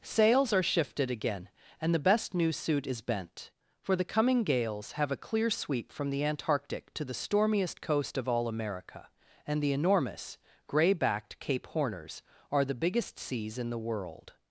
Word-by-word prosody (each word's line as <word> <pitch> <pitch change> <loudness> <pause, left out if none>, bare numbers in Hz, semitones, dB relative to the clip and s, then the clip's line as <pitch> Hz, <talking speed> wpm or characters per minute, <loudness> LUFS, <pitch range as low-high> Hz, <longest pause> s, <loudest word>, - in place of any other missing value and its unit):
Sails 230 +4 +5
are 190 -2 +4
shifted 145 -6 +1
again, 105 -5 -3 0.3
and 165 +1 +1
the 165 0 +1
best 210 +1 +4
new 170 -2 +2
suit 145 -1 -1
is 125 -3 -3
bent; 100 -7 -5 0.3
for 190 - +1
the 185 0 -2
coming 240 +2 +4
gales 115 - -1
have 150 -2 -1
a 140 - 0
clear 225 +1 0
sweep 135 - -2
from 145 -1 -4
the 140 +1 0
Antarctic 150 -1 -1
to 150 - -3
the 130 - -6
stormiest 205 +1 +1
coast 145 -3 -1
of 130 - -2
all 120 -1 +1
America, 110 -5 -6 0.4
and 150 0 -1
the 145 -1 +2
enormous, 175 +7 +1 0.3
grey 155 +6 +4
backed 105 - -1
Cape 130 -3 -2
Horners 105 - -4 0.3
are 140 -1 +3
the 140 - -2
biggest 180 - -1
seas 110 -1 -5
in 120 -1 -3
the 120 - -3
world. 105 -7 -6
145 Hz, 180 wpm, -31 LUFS, 120-180 Hz, 0.4 s, Sails